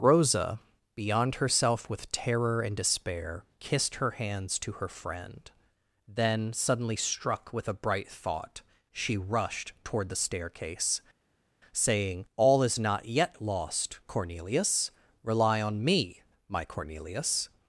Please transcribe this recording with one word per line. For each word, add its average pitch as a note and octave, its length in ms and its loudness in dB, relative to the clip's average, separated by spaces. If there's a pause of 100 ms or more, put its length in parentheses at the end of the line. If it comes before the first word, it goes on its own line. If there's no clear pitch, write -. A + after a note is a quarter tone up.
Rosa, B2 580 6 (360)
beyond A2+ 400 2
herself B2 520 2
with - 240 -6
terror A#2 500 0
and G#2+ 140 -2
despair, F2 680 -2 (160)
kissed - 360 0
her B2+ 160 0
hands G2+ 460 -4
to - 140 -4 (100)
her F#2+ 60 -4
friend; - 640 -10 (560)
then, A2 460 0
suddenly A#2 420 0
struck - 560 -4
with A#2 160 -4
a G#2+ 60 -2
bright G2 340 -2
thought, - 540 -8 (280)
she - 280 -2
rushed G2 560 -4 (100)
toward G2+ 240 -2
the F2+ 80 -6
staircase, - 880 -4 (680)
saying, G2+ 540 0 (100)
"All C3+ 280 8
is A#2 160 0
not G#2 260 0
yet C3+ 340 -2
lost, F#2+ 680 -4
Cornelius. F#2 840 -2 (320)
Rely A2 400 4
on G#2+ 220 0
me, C#3+ 400 2 (240)
my E2+ 160 -4
Cornelius." D#2+ 840 -4 (180)